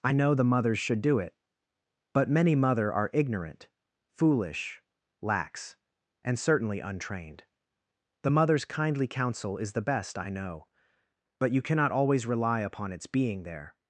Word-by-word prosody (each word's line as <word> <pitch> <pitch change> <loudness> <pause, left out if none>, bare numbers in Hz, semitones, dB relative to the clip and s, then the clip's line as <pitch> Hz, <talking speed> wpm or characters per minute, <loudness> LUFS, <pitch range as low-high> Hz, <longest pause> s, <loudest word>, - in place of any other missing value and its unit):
I 125 +2 +3
know 140 +1 +4
the 130 -2 +3
mothers 125 -3 +3
should 115 -2 0
do 145 -3 +4
it, - - -5 0.8
but 135 -1 +3
many 160 +1 +5
mother 125 -6 +3
are 105 0 0
ignorant, 105 - -2 0.5
foolish, 125 - 0 0.4
lax, - - -4 0.5
and 125 -1 -1
certainly 115 -9 +1
untrained. 90 -5 -9 0.8
The 135 - +2
mother's 155 0 +4
kindly 155 -3 -1
counsel 115 -6 -3
is 110 -1 -6
the 115 - -1
best, 115 -4 -3
I 100 - -6
know, 95 -5 -8 0.7
but 130 -2 +1
you 135 0 +2
cannot 150 -1 +2
always 135 -2 +2
rely 115 -1 0
upon 100 -1 -6
its 90 -2 -11
being 115 -9 -1
there. 80 -4 -13
120 Hz, 150 wpm, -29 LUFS, 100-140 Hz, 0.8 s, many